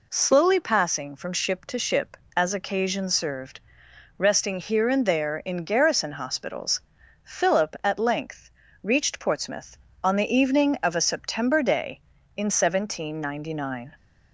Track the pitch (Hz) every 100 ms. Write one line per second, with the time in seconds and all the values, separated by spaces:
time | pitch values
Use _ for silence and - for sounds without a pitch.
0 | _ - - 269 349 370 - 214 175 -
1 | 143 139 180 180 - 185 - 247 - 160
2 | - - - - 180 190 - 196 190 190
3 | 190 - 160 135 131 - _ - - -
4 | - _ 190 196 208 190 - 214 233 269
5 | 214 160 151 151 - 180 160 220 311 -
6 | 151 143 131 - - 58 - - _ _
7 | - _ - - 370 233 156 - 202 196
8 | 233 196 - - - _ _ _ 185 269
9 | - - - 151 - - - - - -
10 | 185 196 208 254 269 277 285 285 175 165
11 | - 147 - - 247 311 233 139 - -
12 | _ _ _ - 208 196 175 190 208 -
13 | 156 156 147 147 156 156 135 127 123 -
14 | _ _ _